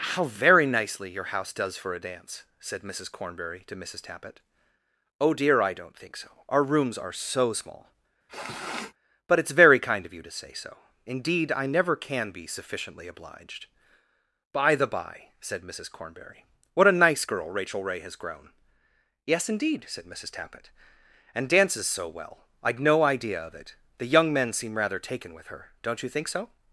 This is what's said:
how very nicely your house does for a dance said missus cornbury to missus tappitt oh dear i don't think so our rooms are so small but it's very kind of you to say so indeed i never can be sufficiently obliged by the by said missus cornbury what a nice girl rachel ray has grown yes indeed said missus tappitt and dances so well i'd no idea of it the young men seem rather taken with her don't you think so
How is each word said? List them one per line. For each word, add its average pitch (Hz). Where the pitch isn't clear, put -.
how -
very 147
nicely 107
your 92
house 95
does 98
for 92
a 87
dance 90
said -
missus 98
cornbury 87
to 104
missus 90
tappitt -
oh 156
dear 139
i 95
don't 85
think -
so -
our 143
rooms 139
are 90
so 123
small -
but 170
it's 151
very 135
kind 104
of 85
you 85
to -
say -
so -
indeed 139
i 135
never 165
can 117
be 87
sufficiently -
obliged -
by 147
the 135
by 85
said 87
missus 90
cornbury -
what 190
a 180
nice 165
girl 87
rachel 98
ray 92
has 92
grown 78
yes 160
indeed 269
said -
missus 87
tappitt -
and 127
dances 175
so 87
well 82
i'd 117
no 151
idea 120
of 80
it -
the 123
young 156
men 127
seem 110
rather 101
taken 90
with 78
her -
don't 117
you 127
think 151
so 208